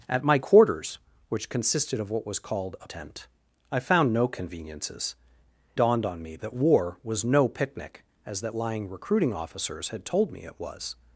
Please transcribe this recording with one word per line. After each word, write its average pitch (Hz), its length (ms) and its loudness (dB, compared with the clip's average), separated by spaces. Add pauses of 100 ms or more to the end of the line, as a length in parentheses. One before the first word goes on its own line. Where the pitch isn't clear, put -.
At 131 140 -2
my 147 160 6
quarters, 139 600 6 (300)
which 110 200 -4
consisted - 500 -2
of 101 100 -6
what 110 160 -4
was 101 140 -6
called 95 420 -6
a - 60 -18
tent, - 400 -12 (440)
I 131 80 0
found 156 320 4
no 117 160 4
conveniences, 80 880 -8 (580)
dawned 117 300 2
on 87 160 -4
me 80 160 -10
that - 160 -8
war 120 500 2
was 110 220 -4
no 131 240 4
picnic, - 560 -6 (220)
as 98 140 -8
that 110 140 -6
lying 113 340 -4
recruiting 139 440 0
officers 82 560 -8
had 98 160 -8
told 190 280 0
me 90 120 -12
it - 140 -14
was. - 380 -10 (180)